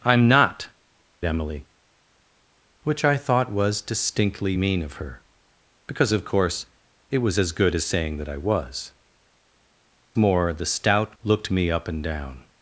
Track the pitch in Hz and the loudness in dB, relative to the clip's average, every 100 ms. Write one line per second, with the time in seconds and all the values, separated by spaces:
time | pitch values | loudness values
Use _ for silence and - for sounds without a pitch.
0 | 123 123 117 135 104 - - _ _ _ | 4 6 6 6 4 0 -16 _ _ _
1 | _ _ 85 80 76 73 - _ _ _ | _ _ -2 -2 -4 -8 -14 _ _ _
2 | _ _ _ _ _ _ _ _ 156 147 | _ _ _ _ _ _ _ _ -4 0
3 | 147 143 - 123 120 101 101 104 - 113 | 2 0 2 0 2 0 0 0 -6 -6
4 | - - 101 - 98 92 98 92 76 - | -4 0 0 0 -2 0 0 0 -4 -10
5 | 67 64 _ _ _ _ _ _ - 135 | -12 -12 _ _ _ _ _ _ -14 -2
6 | 123 107 - 101 90 - - _ _ _ | 0 0 0 0 0 -2 -12 _ _ _
7 | _ 135 117 92 90 82 95 82 - 92 | _ -2 0 0 -2 2 2 2 -2 -2
8 | 80 76 71 71 90 98 67 - - _ | -2 -6 -8 -6 -2 -2 -2 -14 -14 _
9 | _ _ _ _ _ _ _ _ _ _ | _ _ _ _ _ _ _ _ _ _
10 | _ 113 104 90 87 82 82 - 110 104 | _ 2 2 4 0 -4 -6 -2 2 2
11 | 107 - 104 107 - 92 87 82 - 78 | 0 -8 0 0 0 0 0 -2 -4 -6
12 | 80 78 69 65 - _ | -6 -6 -8 -14 -20 _